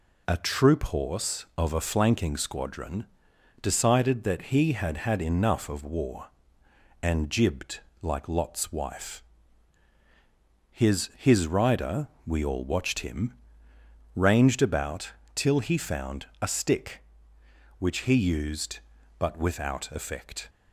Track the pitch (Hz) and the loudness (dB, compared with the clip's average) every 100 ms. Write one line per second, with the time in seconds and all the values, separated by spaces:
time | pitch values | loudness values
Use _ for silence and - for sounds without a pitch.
0 | _ _ - 85 - - 131 160 - 76 | _ _ -2 -2 -2 6 6 6 2 -2
1 | 67 90 - - - - 82 82 - 107 | -2 -4 -6 -8 -8 -2 0 0 0 2
2 | 110 110 82 71 - 69 67 69 64 95 | 4 4 0 -4 -6 -6 -8 -8 -8 -8
3 | - _ _ _ _ _ 101 - 117 123 | -10 _ _ _ _ _ -2 2 4 4
4 | 127 120 107 85 - 135 160 113 85 73 | 2 0 -2 -4 0 2 2 0 -4 -4
5 | - 101 82 87 110 90 - 73 73 82 | -2 -2 0 2 2 0 -4 -10 -6 -6
6 | 67 58 - _ _ _ _ _ _ _ | -6 -8 -16 _ _ _ _ _ _ _
7 | 85 82 73 110 110 67 - - _ _ | 0 0 0 2 2 2 -14 -16 _ _
8 | 80 71 - 82 80 - - 80 67 - | -6 -4 -2 -2 -2 -6 -6 -6 -6 -8
9 | - - _ _ _ _ _ _ _ _ | -14 -16 _ _ _ _ _ _ _ _
10 | _ _ _ _ _ _ _ - 110 95 | _ _ _ _ _ _ _ 2 4 4
11 | - - 139 110 82 92 123 113 65 113 | -2 0 4 4 4 2 2 2 -2 -4
12 | 147 _ - 80 71 64 64 87 - - | -6 _ -4 -2 0 -2 -2 -2 -2 -6
13 | 67 64 120 - - - - - - - | -8 -4 -4 -6 -20 -20 -20 -20 -20 -20
14 | - - 95 113 131 120 127 73 73 85 | -10 2 6 8 6 6 2 2 -2 -8
15 | - - - - 139 143 123 165 - 71 | -12 -18 -12 -2 0 0 0 -4 -2 -6
16 | 65 69 - - - - - 127 - - | -6 -10 -12 -8 -6 -4 0 0 -2 -18
17 | _ - - - - - - - 90 - | _ -20 -20 -20 -20 -20 -20 -4 -2 -2
18 | - 131 92 78 76 76 - - - - | 2 2 4 0 -2 -6 -8 -12 -18 -20
19 | _ _ 85 80 87 78 71 67 - 76 | _ _ -4 0 -2 -2 -6 -6 -8 -10
20 | - 67 - - - _ _ | -10 -12 -12 -16 -16 _ _